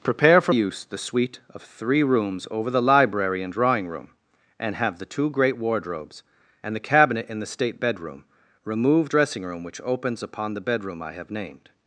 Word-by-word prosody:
Prepare 150 +8 +7
for 175 - +2
use 105 -6 +1
the - - -10
suite 125 +1 -3
of - - -16
three 135 +7 0
rooms 105 -9 0
over 110 +3 -3
the 130 0 +2
library 105 -8 +4
and 90 -1 -7
drawing 115 -4 +1
room; 85 - -11 0.5
and - - -5
have - - -2
the - - -10
two 145 +1 -2
great 135 -3 +1
wardrobes, 90 -9 -5 0.4
and 110 +1 -6
the - - -6
cabinet 135 -6 +4
in 110 -1 -7
the 105 - -7
state 120 -2 -4
bedroom, 85 - -4 0.4
removed 140 +8 +2
dressing 145 -8 +1
room 90 -2 -8
which 85 0 -12
opens 125 -2 -3
upon 105 0 -6
the 105 - -7
bedroom 95 -6 -4
I 80 -1 -8
have 85 +1 -13
named. 105 -3 -10
115 Hz, 190 wpm, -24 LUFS, 95-130 Hz, 0.5 s, Prepare